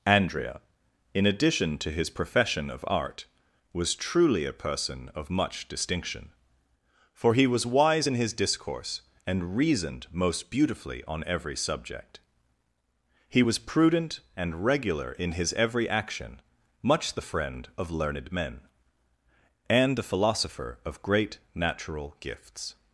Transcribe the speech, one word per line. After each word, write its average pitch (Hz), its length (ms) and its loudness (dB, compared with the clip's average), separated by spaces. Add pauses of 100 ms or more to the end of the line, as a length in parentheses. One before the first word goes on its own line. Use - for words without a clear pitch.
Andrea, 80 560 2 (520)
in 98 140 4
addition 98 520 2
to - 120 -4
his 80 180 -2
profession 85 640 0
of 64 160 -12
art, 73 380 -4 (460)
was 85 240 -2
truly 139 500 2
a 67 80 -6
person 67 600 -6
of - 160 -10
much - 380 -2
distinction, - 640 -6 (840)
for 117 220 4
he 135 100 8
was 120 200 2
wise 147 420 4
in 135 100 0
his 117 180 0
discourse, - 680 -4 (260)
and 92 300 -2
reasoned 92 540 0
most 87 380 0
beautifully 113 580 0
on 80 200 -4
every 80 280 -4
subject. - 640 -8 (1080)
He 127 140 6
was 117 160 4
prudent 165 600 4 (180)
and 87 280 -2
regular 92 480 0
in 87 200 -2
his 85 200 -2
every 117 360 0
action, 107 520 -4 (420)
much 151 320 0
the - 80 -6
friend 67 460 -4 (100)
of 85 120 -4
learned 73 420 -2
men, 71 300 -4 (1080)
and 127 300 4
a 107 40 -2
philosopher 95 840 -2
of 80 180 -8
great 104 360 0 (160)
natural 78 640 -4
gifts. - 560 -12 (180)